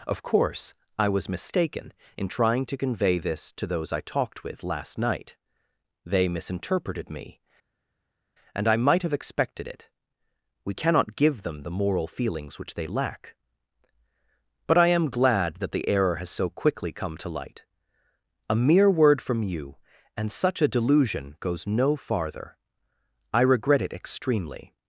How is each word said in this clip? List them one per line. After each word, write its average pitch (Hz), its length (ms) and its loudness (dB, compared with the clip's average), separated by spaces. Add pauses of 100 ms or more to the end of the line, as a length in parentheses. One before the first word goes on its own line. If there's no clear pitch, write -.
Of - 160 -4
course - 520 0 (240)
I 104 100 2
was 98 220 0
mistaken - 640 -4 (240)
in 95 120 -4
trying 120 380 2
to 139 100 -6
convey 101 420 2
this 82 340 -4
to - 140 -6
those 82 260 -4
I 78 80 -2
talked - 440 -4
with - 180 -8
last 80 340 -6
night; 110 380 -4 (720)
they 92 220 2
misinterpreted 87 800 -4
me, - 300 -12 (1160)
and 104 100 -2
I 110 80 4
might 139 280 2
have 160 100 -2
expected - 560 -4
it. - 200 -16 (760)
We 98 100 -4
cannot 160 400 2
give 135 280 2
them 76 200 -6
the 85 140 -6
moral 95 320 0
feelings 80 500 -4
which - 160 -10
they 82 140 -4
lack. 113 480 -6 (1300)
But 151 100 4
I 170 120 6
am 170 220 2
glad 101 500 2
that 95 100 -2
the - 160 -2
error 95 300 2
has 90 120 -8
so 92 220 -2
quickly - 400 -2
come 82 280 -8
to 92 100 -8
light. 71 340 -10 (840)
A 113 80 0
mere 175 340 6
word 151 300 6
from 117 240 -2
you, 76 320 -4 (400)
and 107 160 -2
such - 280 0
a 147 80 4
delusion 117 720 2
goes 87 280 -4
no 127 280 2
farther. 87 640 -4 (760)
I 120 100 4
regret 127 400 4
it 90 100 -4
extremely. - 840 -4 (140)